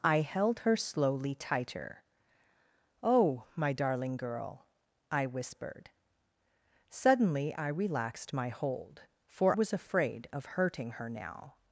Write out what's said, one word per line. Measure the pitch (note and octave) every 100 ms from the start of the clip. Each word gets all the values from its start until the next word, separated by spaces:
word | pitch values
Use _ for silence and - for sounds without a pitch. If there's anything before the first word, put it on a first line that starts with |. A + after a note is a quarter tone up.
I | E3+ D#3
held | D3+ F#3+ G#3+ A#3
her | A3+
slowly | A3+ - - C3+ C3+ C#3
tighter. | C#3 - C3+ B2+ - C2+ - _ _ _ _ _ _ _ _ _ _
"Oh, | A3 B3 F3+ B2+ -
my | - D3
darling | C3+ C3+ B2+ C3 B2+
girl," | B2 A#2 G#2 C3+ _ _ _ _ _
I | D3 C3+
whispered. | B2+ B2 - - - - _ _ _ _ _ _ _ _ _ _
Suddenly | - C4 C4 G#3 C#3 D3
I | - D3
relaxed | D3+ G3+ C#3+ A2+ - -
my | C#3 B2
hold, | A2+ C#3+ B2+ F2 - - _ _
for | - F#3
was | F#3 A3
afraid | F#3 - F#3 C3 A2 -
of | C#3+ -
hurting | - F#3 - A#2+
her | - A#2
now. | A2+ F2 - C#3+ _ _